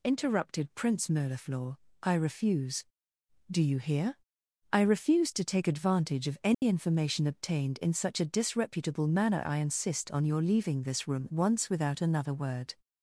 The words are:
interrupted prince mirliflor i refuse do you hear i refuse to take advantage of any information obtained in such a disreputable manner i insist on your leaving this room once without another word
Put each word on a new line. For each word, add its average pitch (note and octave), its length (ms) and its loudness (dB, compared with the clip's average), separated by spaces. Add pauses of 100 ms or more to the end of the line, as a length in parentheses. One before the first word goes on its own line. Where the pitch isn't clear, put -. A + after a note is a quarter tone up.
interrupted A#3 680 0
prince A#3 360 0
mirliflor C3+ 680 -2 (240)
i F#3 120 2
refuse D#3+ 720 0 (680)
do F3 100 2
you C#3 180 2
hear D#3 360 -2 (560)
i G#3 80 4
refuse A#3+ 540 4
to G3+ 100 -2
take F#3 240 0
advantage D#3 580 0
of C#3+ 160 -2
any A#3 280 2
information D#3+ 580 2
obtained C#3+ 520 -2
in E3+ 140 0
such - 280 -2
a E3 40 2
disreputable E3 840 -2
manner F#3+ 380 2
i D3 120 -2
insist D3+ 540 -2
on C#3+ 120 0
your D#3 180 2
leaving E3+ 420 0
this C3 220 -4
room C3+ 260 -4
once F#3+ 360 0
without D#3 320 0
another D3+ 340 0
word C3 420 -6 (260)